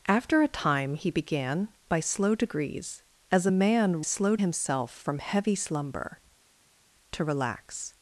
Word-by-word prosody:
After 245 +10 +4
a 300 - +6
time, 145 - 0
he 170 +3 -2
began, 155 +4 -2 0.2
by 170 - +2
slow 200 +6 +2
degrees, 175 - -4 0.3
as 185 0 +5
a 195 - +4
man 195 -4 +3
slow 200 +7 +2
himself 145 - 0
from 145 0 -5
heavy 200 +7 0
slumber, 150 -8 -5 0.9
to - - -3
relax. 140 -5 -4
170 Hz, 135 wpm, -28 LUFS, 145-200 Hz, 0.9 s, a